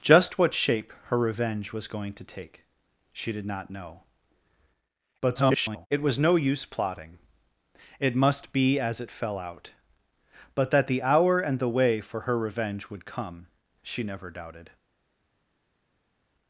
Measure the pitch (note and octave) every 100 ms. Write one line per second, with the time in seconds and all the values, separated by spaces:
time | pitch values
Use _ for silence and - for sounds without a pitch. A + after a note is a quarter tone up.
0 | - D#3+ F3+ - F3 - - A2+ - -
1 | - A#2+ A2+ G#2 A#2 G#2+ G2+ A2 - G#2+
2 | G2+ G2+ F#2+ - F2 - _ _ _ _
3 | _ - - G#2 G2+ G2 F#2+ G2 F2 E2+
4 | _ _ _ _ _ _ _ _ _ _
5 | _ _ B2+ B2 C#3 - - G2+ - C#3+
6 | D3 B2 D#3 F3 C3+ C#3 - - G2 F#2
7 | E2 E2+ _ _ _ _ _ _ - -
8 | C#3 B2 C#3 C#3 - C3+ C3 C#3 A#2+ A#2
9 | A#2 - A2 G2 F2 E2+ - _ _ _
10 | _ _ _ - - - C3 C#3+ C3+ B2+
11 | B2 D#3 F3+ F3+ F3+ C3 B2+ A#2+ B2+ A2
12 | - A2+ B2 A#2+ A2 G2+ G#2+ G2+ - G2
13 | - - G2 E2+ F2 _ _ _ - -
14 | G#2 G2 F2+ E2+ E2 D#2+ E2 _ _ _
15 | _ _ _ _ _ _ _ _ _ _
16 | _ _ _ _